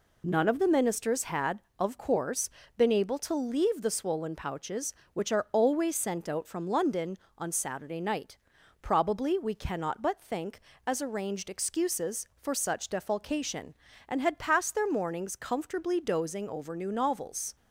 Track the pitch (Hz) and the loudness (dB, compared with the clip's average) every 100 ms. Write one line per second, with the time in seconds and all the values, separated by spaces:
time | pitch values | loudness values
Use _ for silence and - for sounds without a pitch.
0 | _ _ 175 165 180 262 370 302 247 214 | _ _ 0 4 4 4 4 6 4 2
1 | 226 254 - 160 139 202 _ - 196 254 | 0 0 0 0 0 -2 _ -4 -4 -2
2 | - 196 139 254 - - - - 233 214 | 2 2 2 -2 -4 -8 -20 2 4 4
3 | 196 277 - 311 247 262 392 381 214 - | 2 -2 -2 -2 0 2 2 2 -2 -2
4 | 190 160 160 160 147 139 - 202 277 - | -2 -2 -2 -6 -6 -8 -6 -6 -6 -10
5 | _ - 202 214 - 220 240 294 330 - | _ -4 0 0 2 4 6 4 0 0
6 | 214 175 165 156 - 180 175 262 349 185 | -2 -4 -2 -4 -4 -6 0 2 2 0
7 | 165 190 _ _ 170 - 147 135 143 165 | -4 -8 _ _ -4 -2 -4 -6 -6 -4
8 | 185 190 - - _ _ - _ - 175 | -2 -2 -4 -20 _ _ -20 _ 2 4
9 | 170 208 277 370 226 208 - 175 156 - | 4 2 2 0 0 -2 -4 -2 -2 0
10 | 277 403 - 190 170 - - - - 262 | 0 -2 -6 -6 -6 -10 -20 -8 -4 -2
11 | 277 214 196 196 185 190 - - 349 - | -2 -2 -2 -4 -6 -6 -4 0 0 0
12 | 175 226 - _ - 277 - 160 - 190 | -2 -4 -10 _ -4 -2 0 -2 -2 -4
13 | - 208 - 302 - 151 90 - - - | -2 -4 0 -2 -2 -6 -10 -18 -20 -20
14 | - 269 302 302 - 320 349 440 415 254 | -4 0 0 -2 2 2 2 -2 0 0
15 | 175 170 190 - - 254 - 370 339 349 | 0 -2 -6 -8 -4 -4 -2 -6 -2 0
16 | 285 165 160 196 208 151 147 170 190 214 | 2 0 0 -4 -6 -6 -6 -6 -4 0
17 | 269 247 - - - - _ | 0 0 -6 -8 -8 -10 _